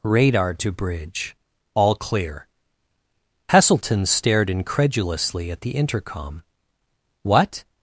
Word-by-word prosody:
"Radar 110 -5 +2
to 105 +4 -4
bridge. 90 -4 -7 0.4
All 105 0 +3
clear." 85 -11 -6 1.0
Heselton 100 -4 +5
stared 110 0 +3
incredulously 95 - -2
at 85 - -11
the 125 - -7
intercom. 95 - -6 0.8
"What?" - - +2
95 Hz, 90 wpm, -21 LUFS, 85-115 Hz, 1.0 s, Heselton